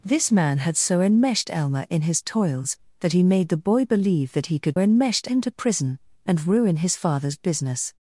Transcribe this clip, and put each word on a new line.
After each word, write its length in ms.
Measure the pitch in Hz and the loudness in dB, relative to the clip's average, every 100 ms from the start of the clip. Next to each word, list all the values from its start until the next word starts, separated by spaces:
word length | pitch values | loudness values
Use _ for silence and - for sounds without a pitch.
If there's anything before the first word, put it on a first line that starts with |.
This 280 | 190 302 - | -2 -2 2
man 260 | 208 151 139 | 2 2 0
had 200 | 151 160 | -2 -2
so 240 | - 180 | 0 2
enmeshed 480 | 190 220 262 220 - | 4 4 2 0 -4
Elmer 320 | 170 143 135 - | -4 -2 -4 -2
in 120 | 170 | -2
his 200 | 156 165 | 0 -2
toils, 560 | - 226 185 131 - - - _ | -4 -2 -2 -2 -6 -10 -14 _
that 120 | 175 | 0
he 80 | 180 | 4
made 280 | 180 190 170 | 4 2 0
the 80 | 165 | -2
boy 280 | 196 233 | 0 0
believe 480 | 262 208 196 170 131 | 0 0 0 0 -2
that 140 | 147 143 | -4 -4
he 100 | 156 | -2
could 220 | 156 160 | -2 0
enmeshed 480 | 202 226 262 202 - | 2 4 2 -2 -2
him 120 | 254 | -2
to 100 | 240 | -2
prison, 480 | - 247 196 131 131 - - - | -4 -2 0 -4 -6 -14 -10 -2
and 180 | 170 | 0
ruin 320 | 156 220 220 160 | 2 2 2 2
his 200 | 175 - | -2 -2
father's 400 | 180 139 143 143 | -2 0 -2 -4
business. 560 | 185 151 135 127 - _ _ | -4 -2 -4 -4 -8 _ _